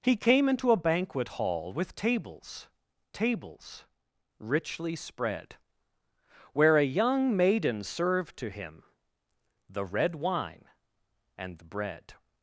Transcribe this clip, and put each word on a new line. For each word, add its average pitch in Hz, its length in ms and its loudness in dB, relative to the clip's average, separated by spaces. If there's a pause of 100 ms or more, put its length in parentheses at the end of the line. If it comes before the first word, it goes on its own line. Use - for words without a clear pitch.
He 254 140 4
came 262 340 4
into 254 220 2
a 220 60 6
banquet 165 520 0
hall 90 440 -2
with 165 220 -4
tables 190 720 -6 (440)
tables - 760 -6 (520)
richly 165 560 -4
spread, 101 640 -6 (960)
Where 156 240 6
a 147 80 6
young 240 520 2
maiden 180 460 2
served 180 560 -2
to 110 120 -6
him 85 340 -12 (840)
the 101 160 -4
red 120 300 0
wine 143 500 -6 (720)
and 92 220 -10
the 87 60 -20
bread. 95 500 -8 (280)